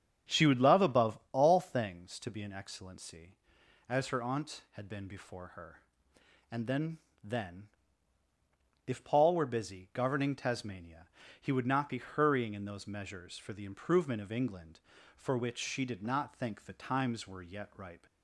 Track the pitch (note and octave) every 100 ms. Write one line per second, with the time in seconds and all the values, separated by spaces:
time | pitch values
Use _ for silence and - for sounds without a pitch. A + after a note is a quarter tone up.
0 | _ _ - - D#3 B2+ C3+ F#3 F#3 B2
1 | A2+ - _ C3 D3 F#3 - B2+ G#2 F2
2 | F2 - - G#2+ G2+ G2 - - F#2 F#2
3 | - E2 E2+ _ _ _ _ _ - B2+
4 | C3 B2+ A#2+ C#3 D3 - _ - G2+ G#2
5 | G2 F#2+ - F#2 F2+ - E2 - _ _
6 | _ _ _ _ _ A#2 A2+ C#3 D#3+ D#3+
7 | _ _ G#2 A#2+ F#2 F2+ G#2 _ _ _
8 | _ _ _ _ _ _ _ _ - B2+
9 | - D3 D#3+ F3 C#3 A#2 G2 F#2+ F#2 -
10 | B2+ C#3+ C#3+ C3+ B2+ A#2+ G#2 F#2 E2+ E2
11 | - - - - - C3 B2 C#3 C#3+ B2+
12 | - - D3+ C3+ A2+ G#2 G2+ G2+ - G2+
13 | G2 G2 F2 - - G#2 G2+ G2 - F3
14 | D3 A2+ G2 A2+ B2+ F#2 D#2+ E2 _ -
15 | - _ - B2+ A#2+ - - - C3 G2+
16 | G#2+ C3+ B2+ - A#2+ G2+ - - - C3
17 | C3 A2+ - F#2+ F2 G2+ G2+ - F#2 E2+
18 | _ _